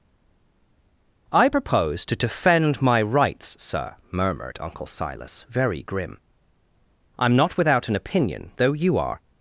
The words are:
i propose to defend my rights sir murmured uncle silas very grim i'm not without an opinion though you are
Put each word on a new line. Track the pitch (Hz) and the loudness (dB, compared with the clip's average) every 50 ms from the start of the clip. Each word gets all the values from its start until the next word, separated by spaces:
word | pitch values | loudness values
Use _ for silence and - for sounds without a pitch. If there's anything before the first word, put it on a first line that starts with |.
| _ _ _ _ _ _ _ _ _ _ _ _ _ _ _ _ _ _ _ _ _ _ _ _ _ _ - | _ _ _ _ _ _ _ _ _ _ _ _ _ _ _ _ _ _ _ _ _ _ _ _ _ _ 2
i | 170 226 277 | 4 4 4
propose | - 190 - - 135 104 85 76 76 87 - | 2 0 0 2 0 2 2 0 -2 -4 -2
to | - 117 | -4 -2
defend | - - 113 - - - 185 170 165 160 151 139 113 | -2 -2 -4 -4 0 2 4 4 4 4 2 0 2
my | 135 127 120 113 | 2 2 4 4
rights | 107 104 120 143 139 95 - - - - - - | 2 2 2 2 2 2 0 -2 -2 -4 -2 -2
sir | - - - 80 65 - - - _ _ | -4 -4 -2 -4 -4 -6 -12 -18 _ _
murmured | - 90 95 95 85 64 62 64 - - | -4 -2 0 0 -2 -4 -8 -12 -10 -10
uncle | 76 82 - - 73 | -10 -10 -8 -10 -8
silas | - - - 80 73 67 52 62 - - - - _ | -8 -6 -6 -6 -6 -8 -10 -10 -6 -6 -6 -6 _
very | 117 123 131 120 90 69 60 | -2 0 0 0 -2 -4 -8
grim | - 95 95 90 65 - _ _ _ _ _ _ _ _ _ _ _ _ _ _ _ _ _ _ _ _ - | -6 -6 -6 -6 -6 -12 _ _ _ _ _ _ _ _ _ _ _ _ _ _ _ _ _ _ _ _ 0
i'm | 123 120 120 | 2 4 6
not | 127 151 175 - | 4 4 2 2
without | - 165 156 139 123 - - | 0 2 2 2 2 0 -2
an | 107 | -4
opinion | 98 _ - - 190 139 87 - 52 - - - | -4 _ -2 0 0 0 0 -2 -8 -12 -16 -2
though | - 120 135 151 | 0 0 0 2
you | 147 165 185 147 | 0 0 0 2
are | 92 67 62 - - _ _ _ _ | 2 0 -2 -6 -8 _ _ _ _